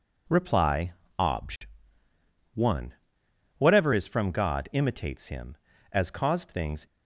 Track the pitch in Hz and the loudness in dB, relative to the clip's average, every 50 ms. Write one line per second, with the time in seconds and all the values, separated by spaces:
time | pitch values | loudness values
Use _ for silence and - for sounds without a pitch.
0 | _ _ _ _ _ - 165 175 180 - - 95 80 76 71 76 87 90 - _ | _ _ _ _ _ 0 0 0 2 4 2 4 4 4 2 0 -2 -6 -8 _
1 | _ _ _ - 92 80 64 55 58 - - - - - - - - _ _ _ | _ _ _ -2 0 0 0 -4 -6 -10 -12 -14 -14 -20 -20 -20 -20 _ _ _
2 | _ _ _ _ _ _ _ _ _ _ _ 110 117 120 90 67 60 64 - _ | _ _ _ _ _ _ _ _ _ _ _ 0 2 2 2 0 -4 -10 -14 _
3 | _ _ _ _ _ _ _ _ _ _ _ _ 131 160 196 208 160 151 123 101 | _ _ _ _ _ _ _ _ _ _ _ _ 4 6 6 6 4 4 2 2
4 | - - - 120 104 95 82 - 101 85 71 69 71 - - 135 147 131 - - | 0 0 -2 -2 -2 0 0 0 0 0 -2 -4 -6 -4 -2 0 0 0 -2 -4
5 | - 76 64 - - - 76 64 60 62 - _ _ _ _ _ _ _ - 101 | -8 -8 -8 -8 -10 -10 -10 -10 -10 -12 -16 _ _ _ _ _ _ _ -2 -2
6 | 90 - - - 139 143 170 175 - - - 90 82 76 78 76 - _ _ _ | -2 -2 -4 -2 -2 0 0 -2 -4 -6 -6 -4 -4 -4 -4 -6 -8 _ _ _
7 | _ | _